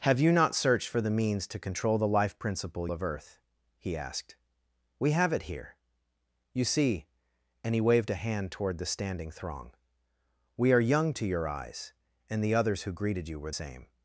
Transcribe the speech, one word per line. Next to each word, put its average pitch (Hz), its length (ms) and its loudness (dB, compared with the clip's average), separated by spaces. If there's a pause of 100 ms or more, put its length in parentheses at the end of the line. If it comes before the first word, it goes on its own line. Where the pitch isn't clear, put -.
"Have 131 180 4
you 160 120 6
not 170 240 4
searched 123 320 2
for - 120 -2
the 107 120 0
means 107 340 2
to - 140 -8
control 110 400 0
the 107 80 2
life 104 320 2
principle 90 500 -4
of 85 140 -4
Earth?" - 380 -6 (360)
he 85 200 -4
asked. - 400 -10 (600)
"We 147 140 2
have 165 220 2
it - 180 -6
here. - 240 -10 (760)
You 127 100 0
see" 120 420 0 (560)
and 113 140 -2
he 113 60 2
waved 113 280 4
a 101 60 -2
hand 98 340 -4
toward 95 280 -4
the 85 80 -6
standing 90 440 -6
throng 69 440 -10 (840)
"we 123 160 4
are 123 80 8
young 147 360 2
to 113 100 -4
your 85 240 0
eyes 65 420 -10 (380)
and 110 120 -2
the 107 120 2
others 107 300 2
who 98 100 -4
greeted 92 340 -2
you 78 140 -8
were 76 100 -6
same." 65 360 -10 (160)